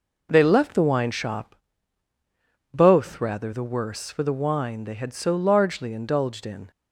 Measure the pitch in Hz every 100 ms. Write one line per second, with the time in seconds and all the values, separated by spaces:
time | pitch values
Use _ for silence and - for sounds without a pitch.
0 | _ _ _ 160 151 226 294 - 156 131
1 | 120 - 120 107 - _ _ _ _ _
2 | _ _ _ _ _ _ _ 139 175 175
3 | - - 117 104 110 113 123 123 110 107
4 | - - 147 135 147 151 123 110 107 107
5 | 127 - 170 175 185 208 190 - 123 113
6 | 113 147 131 110 110 98 104 _ _